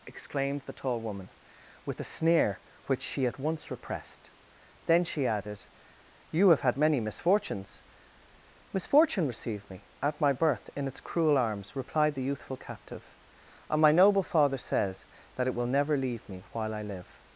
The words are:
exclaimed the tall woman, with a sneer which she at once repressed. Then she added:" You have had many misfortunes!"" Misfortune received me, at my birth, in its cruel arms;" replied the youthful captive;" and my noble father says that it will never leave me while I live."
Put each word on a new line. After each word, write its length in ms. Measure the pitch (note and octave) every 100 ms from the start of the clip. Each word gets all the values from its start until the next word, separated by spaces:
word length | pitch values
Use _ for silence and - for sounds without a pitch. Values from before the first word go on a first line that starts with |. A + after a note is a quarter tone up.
| -
exclaimed 540 | - - C#3+ C#3 C#3+
the 120 | -
tall 280 | - C3+ A#2+
woman, 280 | A2+ G2 F#2 - - - - -
with 140 | - C3
a 40 |
sneer 560 | C#3+ - E3 E3+ A2+ G2 - -
which 160 | - C3
she 240 | - -
at 140 | B2+ A#2
once 300 | C#3+ D#3+ -
repressed. 600 | B2+ - F2 - - - - - - - -
Then 180 | - E3
she 240 | F3 - B2+
added:" 400 | G#2+ G#2 G#2 - - - - - - -
You 180 | D#3+ G3
have 120 | D3+
had 160 | C3+ B2
many 240 | D3+ C#3+
misfortunes!"" 800 | G#2+ - E3+ G#3 - G#2 F#2+ - - - - - - - - - -
Misfortune 540 | F#3+ - C#4+ D#4+ - D3
received 440 | - B2 G#2 -
me, 160 | F#2 - -
at 180 | C#3+ -
my 120 | D3
birth, 380 | C3 D#3+ A#2 - -
in 100 | C3+
its 120 | -
cruel 360 | - E3+ D#3+ C#3+
arms;" 400 | A#2 G#2 G2 C3+
replied 380 | - D#3 D3+
the 100 | C#3+
youthful 340 | C3 C#3 - C3
captive;" 600 | - G#2+ - B2 - - - - - - -
and 100 | D3+
my 100 | D3+
noble 320 | D#3+ G3+ G3
father 340 | F3 E3 C#3+ C3
says 500 | - B2+ G2+ F#2+ - - -
that 120 | - B2+
it 80 |
will 120 | A#2+
never 320 | A#2+ C3+ D3 C#3+
leave 300 | C3 A#2 -
me 160 | F#2 -
while 220 | A#2 A2
I 100 | G#2+
live." 400 | G#2 F#2+ F2+ - -